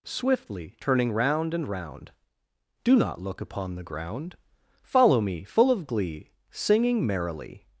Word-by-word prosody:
Swiftly 110 Hz, -, -3 dB
turning 125 Hz, -3 st, +1 dB
round 150 Hz, +9 st, 0 dB
and 165 Hz, -4 st, -2 dB
round, 90 Hz, -8 st, -9 dB, 0.7 s
Do 255 Hz, +2 st, +7 dB
not 230 Hz, -, +1 dB
look 95 Hz, 0 st, -7 dB
upon 95 Hz, -2 st, -7 dB
the 90 Hz, -, -9 dB
ground; 90 Hz, -, -8 dB, 0.5 s
Follow 245 Hz, -, +5 dB
me, 95 Hz, -5 st, -4 dB
full 230 Hz, -, +4 dB
of 220 Hz, -10 st, +1 dB
glee, 95 Hz, -, -5 dB, 0.2 s
Singing 230 Hz, -, +2 dB
merrily." 85 Hz, -7 st, -5 dB
115 Hz, 140 wpm, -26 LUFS, -, 0.7 s, Do